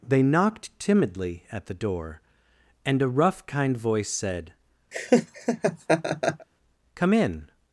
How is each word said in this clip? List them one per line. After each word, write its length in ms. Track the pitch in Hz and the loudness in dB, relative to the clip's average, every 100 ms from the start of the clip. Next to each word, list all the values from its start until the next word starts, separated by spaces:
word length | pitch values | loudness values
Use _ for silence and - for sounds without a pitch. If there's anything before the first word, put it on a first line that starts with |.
They 200 | - 135 | 2 2
knocked 540 | 131 160 208 220 - _ | 4 4 2 -2 -20 _
timidly 640 | - 208 127 90 90 85 _ | 2 2 2 -2 -8 -8 _
at 160 | 104 - | -12 -10
the 80 | |
door, 480 | 92 107 87 80 78 _ _ _ _ _ _ 139 | -6 -4 -4 -6 -14 _ _ _ _ _ _ -2
and 160 | 135 | 0
a 60 | 131 | 2
rough 380 | 127 175 - - | 2 2 0 -8
kind 300 | 143 139 120 | -2 -2 0
voice 340 | 113 110 101 | 0 0 -2
said, 440 | - 101 90 82 _ _ _ _ - - 247 - - - 233 202 170 - 165 - 151 - 147 - _ _ _ _ | -6 -4 -6 -10 _ _ _ _ -14 2 2 2 -8 -6 -2 -4 -4 -2 0 0 -2 -4 -4 -18 _ _ _ _
"Come 180 | - 175 | -2 2
in." 380 | 226 139 78 76 _ _ | 2 2 -4 -14 _ _